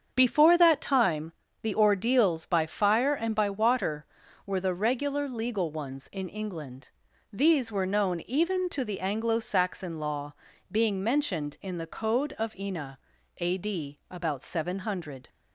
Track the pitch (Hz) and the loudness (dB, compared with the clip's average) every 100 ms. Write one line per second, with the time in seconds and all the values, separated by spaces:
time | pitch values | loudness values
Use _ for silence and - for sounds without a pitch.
0 | _ - 254 - 320 339 339 320 - 262 | _ 2 2 6 6 8 6 4 2 2
1 | 202 156 160 _ _ _ 220 - 214 196 | 4 2 -4 _ _ _ -2 2 4 4
2 | 226 262 202 160 - 170 160 - 208 220 | 2 4 4 2 0 0 0 0 2 2
3 | 269 285 226 214 202 196 226 254 175 147 | 0 -2 -2 0 -2 2 2 2 -2 -4
4 | - _ - - - 190 185 180 220 247 | -10 _ -20 -18 -4 -2 0 0 0 0
5 | 285 285 285 240 233 208 165 156 139 135 | -2 -2 -2 -2 -2 0 -2 -2 -6 -8
6 | - 190 190 214 214 175 139 131 - _ | -8 -6 -6 -4 -6 -6 -8 -10 -16 _
7 | _ _ _ 196 311 302 240 208 190 202 | _ _ _ 2 4 4 0 -2 0 2
8 | 196 175 - 262 330 370 359 - 220 202 | 2 -2 -2 0 0 0 0 -2 -2 -2
9 | 190 214 226 226 - 190 180 - 180 160 | -2 -2 0 0 0 0 0 -4 -8 -4
10 | 151 147 143 - - - _ 208 226 196 | -2 -2 -6 -14 -20 -20 _ 0 0 0
11 | 202 294 285 165 147 - 190 175 165 - | 0 0 0 -2 -4 -6 -6 -4 -6 -4
12 | 220 240 285 - 220 - 196 180 139 135 | 0 0 0 -4 -6 -4 -4 -4 -6 -12
13 | _ _ _ - 175 185 202 190 143 143 | _ _ _ -4 -2 0 -2 -4 -4 -10
14 | _ 180 165 139 - 180 156 190 208 190 | _ -4 -4 -4 -4 -4 -2 -4 -2 -4
15 | 151 135 - _ _ | -6 -10 -14 _ _